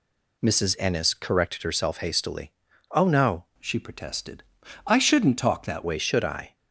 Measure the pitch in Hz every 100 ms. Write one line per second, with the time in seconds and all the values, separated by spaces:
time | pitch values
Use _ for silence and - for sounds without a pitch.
0 | _ _ _ _ 113 - 98 - 95 87
1 | 80 - - 92 85 - 85 - 80 -
2 | 87 80 - 78 78 _ _ _ _ 156
3 | 185 143 131 85 _ _ - 117 - -
4 | 69 - - - _ _ - - - 233
5 | 254 302 180 120 120 85 - 82 82 78
6 | - 127 85 73 - _ _